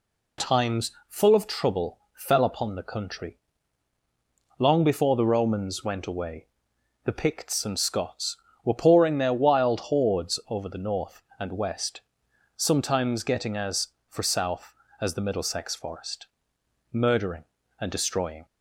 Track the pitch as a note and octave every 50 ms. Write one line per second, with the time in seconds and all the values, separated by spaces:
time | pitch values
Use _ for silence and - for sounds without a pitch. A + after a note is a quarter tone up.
0 | _ _ _ _ _ _ _ - - - C3 B2 B2 A#2 A#2 A2+ A2+ - _ -
1 | _ _ - - G#3 G#3 G#3+ G#3 G3 - - - - B2+ F#2+ F#2 F2 D#2+ - _
2 | _ _ _ - - - C#3+ C3+ B2 - - - A#2+ A2 G2 F#2 F2 - - A2
3 | G2+ F#2 - - F#2 E2+ - _ _ _ _ _ _ _ _ _ _ _ _ _
4 | _ _ _ _ _ _ _ _ _ _ _ _ B2+ C#3 D#3 E3 D#3+ D3+ C#3 -
5 | D3 C#3 C3 A#2+ A#2 A2+ A#2 A#2 A#2 A2+ G#2+ G#2 G2 F#2 F#2+ - - G#2+ G2+ F#2+
6 | - - F2+ F2+ F2 E2 D#2+ D#2+ _ _ _ _ _ _ _ _ _ _ _ _
7 | _ - - - - D#3 - - - - - - - G#2+ F#2+ - - - - G#2
8 | F2 - - _ - - - _ _ _ _ _ _ B2 A#2 - - D#3+ E3+ E3+
9 | E3 D#3+ D3+ C#3 C3 B2+ B2+ A#2+ C3+ D3 C#3+ C3+ B2+ B2 A#2 A2+ - - D3 C#3+
10 | C3 A2 G2 F2+ E2+ F2 - - - - A#2 G2+ G2 F#2 - F#2 F#2 G#2+ G#2 F#2+
11 | E2 - - - _ _ - _ G2+ F2+ F#2 F#2+ G#2 F#2 - - - - _ -
12 | _ _ _ _ _ _ _ _ _ _ _ - - - D#3+ C#3+ - - C#3 C3
13 | B2+ B2 A#2+ A2+ - - B2 A#2+ - A#2 G#2 G#2 G2+ G2 F#2 - - _ _ _
14 | _ _ - - - - - - F#2 F2+ F2+ - - - _ _ _ _ - _
15 | G#2+ F#2+ F2 G#2 G2+ G2+ F#2+ F#2 E2 - - F2 - - - - - E2+ - -
16 | - - - _ - _ _ _ _ _ _ _ _ _ _ _ _ _ - A#2
17 | A#2+ A#2+ A#2+ A2+ G#2 F#2 E2+ E2 E2 _ _ _ _ _ _ _ A2 F#2+ - -
18 | - - - F#2+ F2+ E2 D#2+ D#2 D#2 _ _ _